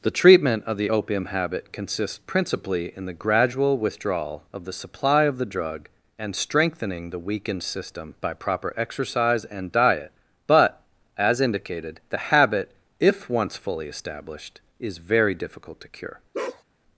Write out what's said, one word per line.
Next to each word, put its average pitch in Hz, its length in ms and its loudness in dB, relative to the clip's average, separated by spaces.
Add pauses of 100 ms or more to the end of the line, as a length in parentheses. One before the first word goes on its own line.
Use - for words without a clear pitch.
The 110 80 0
treatment 151 540 8
of 110 120 -4
the 101 120 0
opium 104 400 0
habit 90 460 -4
consists - 480 -6
principally 95 760 -4
in 95 100 -10
the 92 80 -8
gradual 123 640 2
withdrawal 87 760 -4
of 95 120 -10
the 90 80 -8
supply 143 520 0
of 135 140 -2
the 127 60 -2
drug 80 440 -6 (280)
and 104 200 -8
strengthening 98 720 -2
the 87 80 -8
weakened 98 460 -4
system 82 560 -10
by 85 120 -4
proper 92 440 -4
exercise 117 680 -2
and 92 300 -10
diet, 104 400 2 (340)
but, 147 360 6 (340)
as 113 240 2
indicated, 87 580 -4 (120)
the - 180 -6
habit, 117 480 4 (240)
if 190 280 2
once 113 280 -2
fully 80 320 -6
established, 76 720 -12 (180)
is 98 200 -8
very 104 360 4
difficult 82 460 -10
to - 80 -20
cure. - 320 -14 (760)